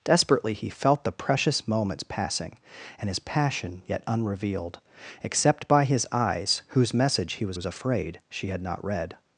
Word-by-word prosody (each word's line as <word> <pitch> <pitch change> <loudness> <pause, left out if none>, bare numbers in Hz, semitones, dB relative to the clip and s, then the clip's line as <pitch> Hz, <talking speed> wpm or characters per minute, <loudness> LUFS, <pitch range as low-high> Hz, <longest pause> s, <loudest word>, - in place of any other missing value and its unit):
Desperately 140 -9 +5
he 105 - -7
felt 140 +1 +2
the - - -1
precious 135 -2 +1
moments 110 -3 -1
passing - - -4 0.4
and - - -6
his 95 -2 -2
passion 130 - -2
yet 100 -1 -4
unrevealed, 100 -5 -3 0.4
except 150 0 +3
by 145 -1 +7
his 135 -4 +2
eyes, 120 -4 +1
whose 125 -3 +3
message 120 - +2
he 110 - -4
was 95 -3 -6
was 90 +1 -6
afraid 120 +4 -3
she 100 - -6
had 95 -2 -5
not 85 -2 -6
read. - - -4
110 Hz, 165 wpm, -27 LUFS, 95-135 Hz, 0.4 s, by